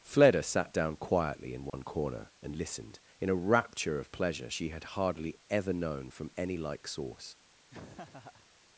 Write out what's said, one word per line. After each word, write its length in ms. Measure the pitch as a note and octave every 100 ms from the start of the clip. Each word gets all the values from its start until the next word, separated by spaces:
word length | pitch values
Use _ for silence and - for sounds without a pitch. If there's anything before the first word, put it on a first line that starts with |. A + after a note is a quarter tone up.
Fleda 400 | - C#3+ C#3+ F2+
sat 320 | - G2 F2+
down 220 | F#2 D#2+
quietly 580 | D#2 - F2+ D#2 C2 A#1+
in 100 | B1+
one 200 | C#2 C2+
corner 480 | B1+ E2 C#2+ A#1 G#1+ -
and 140 | B1+
listened, 460 | D2+ E2 - A1 G#2 - -
in 100 | F#2+
a 60 | F#2
rapture 640 | F2+ A#2 - - - D2
of 120 | C2
pleasure 380 | - F2+ C#2+ A#1+
she 200 | - D#2+
had 260 | D#2+ -
hardly 460 | - F#2+ D#2+ D#2+ - -
ever 220 | G#2 F#2+
known 380 | F2+ E2+ C#2+ B1+
from 220 | - D#2 -
any 200 | F2+ F2+
like 300 | D2+ C#2+ -
source. 500 | - C2+ - - - - - - A2+ G2+ - D#3+ C#3 - - - _ _